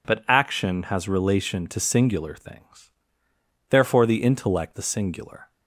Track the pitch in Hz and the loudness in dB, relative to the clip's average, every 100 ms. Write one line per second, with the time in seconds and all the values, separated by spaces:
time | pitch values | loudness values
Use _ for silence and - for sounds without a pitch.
0 | - 107 - 131 143 - 98 92 87 98 | -2 -2 4 2 2 -4 -2 -4 -2 -4
1 | 90 95 95 98 - 92 85 - - 120 | 0 0 2 0 0 -6 -6 -6 0 2
2 | 127 92 78 - - - _ - _ _ | 2 0 -6 -14 -16 -20 _ -20 _ _
3 | _ _ _ _ _ _ _ 135 131 127 | _ _ _ _ _ _ _ 2 4 4
4 | 113 113 120 135 - 90 80 - - - | 4 2 2 0 0 -2 -4 -8 -8 -4
5 | 98 80 - - - _ | -4 -6 -14 -18 -20 _